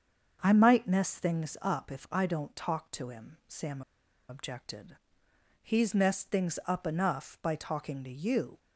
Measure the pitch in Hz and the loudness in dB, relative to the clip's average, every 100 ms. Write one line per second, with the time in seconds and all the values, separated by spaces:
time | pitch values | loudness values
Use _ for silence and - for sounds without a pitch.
0 | _ _ _ _ 185 214 226 247 - 190 | _ _ _ _ 4 8 8 8 4 0
1 | 190 - 175 165 156 - 196 143 - 135 | 0 -2 -2 -2 -4 -6 -4 -4 -4 -14
2 | - 185 185 165 147 - - 160 _ - | -6 -2 -2 -2 -6 -8 -4 -4 _ -10
3 | 123 117 110 160 _ - 156 135 - _ | -10 -10 -16 -20 _ -8 -8 -8 -12 _
4 | _ _ - 131 - 123 - 107 - - | _ _ -18 -12 -10 -10 -12 -16 -16 -20
5 | _ _ _ _ _ _ - 220 226 202 | _ _ _ _ _ _ 0 2 4 4
6 | 190 - - 196 175 - - 180 160 160 | 4 2 -2 -2 0 -4 -4 -2 -2 0
7 | 190 135 - - 165 156 - 151 - 139 | 0 -2 -8 -6 -4 -4 -4 -6 -4 -10
8 | 131 127 190 254 131 - _ | -10 -6 -2 -2 -2 -12 _